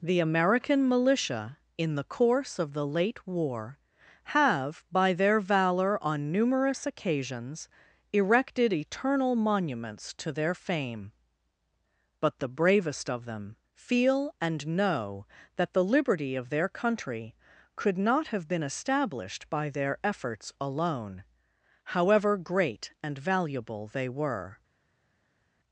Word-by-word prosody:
The 180 +2 +2
American 235 - +4
militia, 245 - +2 0.2
in 165 -2 -1
the 140 -1 -3
course 245 - +1
of 165 -6 -3
the 145 -1 -2
late 175 +9 -2
war, 140 -8 -4 0.6
have, 160 - +3
by 185 +1 +4
their 200 +4 +4
valor 190 0 +2
on 150 -1 -2
numerous 260 - +2
occasions, 140 - -5 0.4
erected 235 +4 +4
eternal 260 - 0
monuments 160 - -2
to 160 - -6
their 155 +4 -1
fame; 120 - -5 1.1
but 155 -1 0
the 135 - -3
bravest 160 +1 +2
of 120 -1 -5
them 110 -2 -11 0.2
feel 265 +4 +2
and 160 -3 -2
know 150 - -1 0.3
that 180 -2 -1
the 185 -1 +4
liberty 195 - +2
of 125 -1 -6
their 155 +6 +1
country 130 - -4 0.4
could 200 -4 0
not 255 +10 +2
have 200 -8 -4
been 175 -2 -1
established 270 - -3
by 150 -1 -2
their 140 -1 -2
efforts 130 - -4
alone, 135 - -4 0.7
however 205 +3 +5
great 175 - -1
and 145 -2 -6
valuable 135 - -2
they 130 +4 -4
were. 120 -9 -5
165 Hz, 120 wpm, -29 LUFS, 135-210 Hz, 1.1 s, however